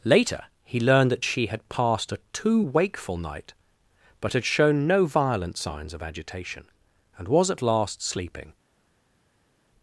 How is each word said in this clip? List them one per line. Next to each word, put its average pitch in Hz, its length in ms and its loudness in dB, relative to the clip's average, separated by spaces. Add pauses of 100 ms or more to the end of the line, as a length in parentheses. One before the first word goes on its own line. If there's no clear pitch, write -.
Later, 175 420 2 (180)
he - 160 -4
learned 131 320 6
that 123 140 -2
she 117 240 -2
had 110 200 -10
passed 117 440 0
a - 80 -6 (120)
too 226 300 2
wakeful 160 580 0
night, 78 380 -10 (680)
but 127 140 -4
had 123 100 0
shown 151 420 2
no 185 200 4
violent 123 500 0
signs 78 360 -8
of 87 100 -12
agitation, 87 600 -12 (520)
and 90 120 -12
was 175 200 4
at - 140 -4
last 113 400 0
sleeping. - 500 -8 (1300)